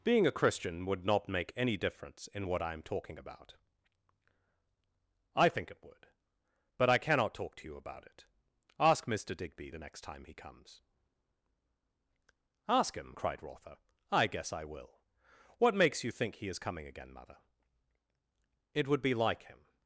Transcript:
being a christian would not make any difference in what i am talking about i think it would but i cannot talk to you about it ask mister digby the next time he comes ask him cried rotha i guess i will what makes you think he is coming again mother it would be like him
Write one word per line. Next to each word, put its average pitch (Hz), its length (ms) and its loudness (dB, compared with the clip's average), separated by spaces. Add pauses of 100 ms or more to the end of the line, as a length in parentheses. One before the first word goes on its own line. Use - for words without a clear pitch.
being 226 220 6
a 135 60 6
christian 92 560 0
would 92 180 -2
not 104 240 4
make 90 260 -2
any 120 220 0
difference - 500 -6
in 101 200 -8
what 87 140 0
i 82 120 -4
am 80 80 -10
talking - 380 -8
about - 360 -18 (1800)
i 156 120 6
think - 220 0
it - 140 -18
would - 240 -20 (720)
but 123 100 6
i 123 80 6
cannot 127 380 2
talk 90 220 -8
to - 100 -14
you 73 100 -10
about 69 280 -12
it - 200 -20 (540)
ask 156 280 4
mister 104 280 -2
digby 87 340 -10
the 71 120 -12
next 76 200 -14
time 71 240 -12
he 76 100 -18
comes - 480 -20 (1800)
ask 247 300 2
him 65 200 -10
cried 78 280 -4
rotha 71 360 -14 (320)
i 143 160 4
guess - 260 -6
i 80 120 -6
will 76 360 -14 (560)
what 233 160 4
makes 180 320 2
you 117 60 -2
think 104 260 -4
he 101 120 -6
is 87 100 -6
coming 82 260 -6
again 65 260 -14
mother 64 280 -20 (1400)
it 147 120 0
would 139 140 2
be 127 140 2
like 113 300 2
him - 220 -20 (180)